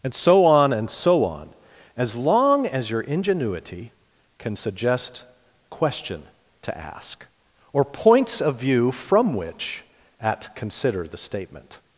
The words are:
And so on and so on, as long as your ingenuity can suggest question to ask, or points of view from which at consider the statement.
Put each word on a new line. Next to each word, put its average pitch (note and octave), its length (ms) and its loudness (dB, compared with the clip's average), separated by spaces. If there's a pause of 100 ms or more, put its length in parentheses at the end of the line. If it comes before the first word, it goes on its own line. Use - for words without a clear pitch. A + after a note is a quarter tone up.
And C3 100 -4
so F#3 320 6
on D3 280 6
and A2 160 -2
so F3 340 2
on, D2+ 260 -6 (460)
as A#2 200 -2
long B3 500 2
as C3 240 -4
your A2+ 120 -2
ingenuity B2+ 920 -4 (480)
can G#2+ 160 -6
suggest A2+ 720 -4 (440)
question - 540 -4 (400)
to - 140 -8
ask, - 500 -14 (460)
or C#3 120 2
points - 560 4
of C#3+ 160 0
view B2+ 340 2
from F#3+ 440 2
which - 480 -8 (380)
at - 340 -4
consider G2+ 520 -4
the E2 100 -14
statement. - 600 -12 (200)